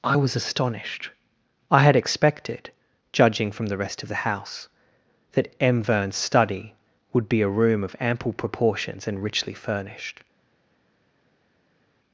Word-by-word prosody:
I 140 Hz, -, +3 dB
was 135 Hz, -3 st, +2 dB
astonished. 120 Hz, -3 st, -3 dB, 0.6 s
I 140 Hz, -, +8 dB
had 145 Hz, 0 st, +8 dB
expected, 150 Hz, +3 st, +1 dB, 0.4 s
judging 110 Hz, -2 st, +4 dB
from 110 Hz, +2 st, -6 dB
the 100 Hz, -2 st, -4 dB
rest 100 Hz, -1 st, -6 dB
of -, -, -12 dB
the -, -, -3 dB
house, -, -, -5 dB, 0.6 s
that -, -, 0 dB
M. 125 Hz, -2 st, +3 dB
Verne's 100 Hz, -3 st, 0 dB
study 110 Hz, -3 st, +1 dB, 0.4 s
would 120 Hz, -5 st, +1 dB
be 115 Hz, -1 st, +2 dB
a 100 Hz, -, +2 dB
room 110 Hz, +1 st, +2 dB
of 95 Hz, -1 st, -7 dB
ample 120 Hz, -1 st, -2 dB
proportions 105 Hz, -3 st, -2 dB
and 100 Hz, -2 st, -5 dB
richly 105 Hz, -, -2 dB
furnished. 100 Hz, 0 st, -7 dB
110 Hz, 135 wpm, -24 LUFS, 100-120 Hz, 0.6 s, I